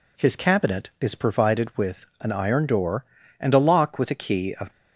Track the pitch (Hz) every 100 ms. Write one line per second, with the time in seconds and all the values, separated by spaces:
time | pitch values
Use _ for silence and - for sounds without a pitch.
0 | _ _ 139 - - 196 - 95 - _
1 | 113 - 117 104 107 110 113 - 98 -
2 | - _ 110 101 98 131 151 107 87 107
3 | _ _ - _ 135 135 147 175 151 -
4 | 123 139 - 98 95 - 90 _ _